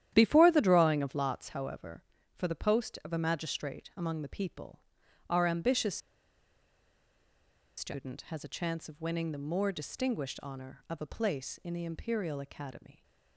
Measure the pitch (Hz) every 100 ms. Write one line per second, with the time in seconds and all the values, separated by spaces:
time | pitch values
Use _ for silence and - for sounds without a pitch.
0 | _ - 226 302 339 320 202 175 160 151
1 | 139 147 139 - - 143 135 - 85 -
2 | _ _ _ - 170 160 208 220 - -
3 | 170 165 165 165 160 - 147 - - -
4 | 170 160 147 - 190 - 60 - _ _
5 | _ _ - 175 175 170 196 262 175 -
6 | _ _ _ _ _ _ _ _ _ _
7 | _ _ _ _ _ _ _ - - 139
8 | 165 170 - 156 143 - 170 165 - 151
9 | 160 170 165 147 147 175 202 180 - -
10 | 262 190 135 - 139 131 131 135 - 165
11 | 151 - 220 139 - - 175 170 170 160
12 | - 226 175 143 139 - 143 131 - -
13 | _ _ _